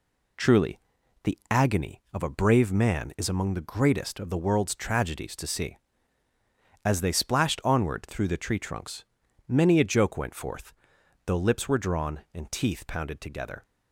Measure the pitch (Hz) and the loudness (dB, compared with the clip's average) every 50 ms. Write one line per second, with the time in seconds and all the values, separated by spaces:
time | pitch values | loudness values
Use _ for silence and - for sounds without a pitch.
0 | _ _ _ _ _ _ _ - - - 123 107 82 - - _ _ _ _ _ | _ _ _ _ _ _ _ 0 6 6 6 6 6 2 -4 _ _ _ _ _
1 | _ _ _ _ _ - - _ _ _ 110 123 139 131 107 85 71 50 - _ | _ _ _ _ _ -6 -6 _ _ _ 2 2 4 4 2 0 -2 -4 -10 _
2 | _ _ - 95 85 78 67 - 95 104 113 123 123 98 95 98 117 117 90 71 | _ _ -8 -6 -6 -6 -4 0 4 6 6 6 4 4 2 2 2 2 2 0
3 | 57 - - - 90 - 92 92 95 98 95 87 78 - - 104 135 143 127 92 | -4 -8 -8 -6 -4 -2 -2 -2 0 -2 -2 -4 -6 -8 -2 2 2 2 2 2
4 | - - - - 101 85 92 85 82 98 104 104 101 92 - - - - 110 120 | -4 -8 -10 -10 -8 -6 -6 -4 0 2 2 2 0 -2 -6 -8 -4 -2 0 0
5 | 110 82 78 - - - - - - - - - 87 69 - _ _ _ _ _ | 0 -2 -4 -8 -10 -12 -10 -10 -8 -8 -6 -6 -6 -6 -8 _ _ _ _ _
6 | _ _ _ _ _ _ _ _ _ _ _ _ _ _ _ _ _ 104 101 87 | _ _ _ _ _ _ _ _ _ _ _ _ _ _ _ _ _ 0 0 2
7 | 90 90 82 - - - 123 135 160 156 - - - 123 135 127 101 80 64 - | 0 0 0 0 0 2 2 2 2 0 -2 -2 2 2 2 2 2 -2 -4 -6
8 | - - - - 104 87 85 - - - 117 101 - - 58 55 - - - - | -10 -12 -4 -2 -2 -2 -2 -4 -2 -4 -4 -4 -4 -8 -10 -10 -10 -12 -16 -16
9 | _ _ _ _ _ _ _ _ _ - 120 139 165 180 170 160 131 98 - 117 | _ _ _ _ _ _ _ _ _ 0 2 4 6 6 6 6 4 4 4 2
10 | 107 90 - - 69 60 - - - 67 - - - - _ _ _ _ _ _ | 2 2 0 -6 -8 -8 -10 -10 -10 -8 -10 -10 -14 -20 _ _ _ _ _ _
11 | _ _ _ _ _ - 92 87 90 110 120 - - - 139 123 - 92 87 80 | _ _ _ _ _ -2 0 2 2 2 2 0 0 -2 -2 -2 0 -2 -2 -2
12 | 78 76 76 76 _ _ - 85 76 - - - - 113 82 - - - - 82 | -2 -4 -6 -10 _ _ -14 -14 -10 -10 -6 -2 -2 -2 -2 -4 -10 -8 -8 -6
13 | 78 71 73 - - 80 69 71 62 - - - _ _ _ _ _ _ | -6 -6 -10 -12 -12 -12 -10 -10 -10 -10 -12 -16 _ _ _ _ _ _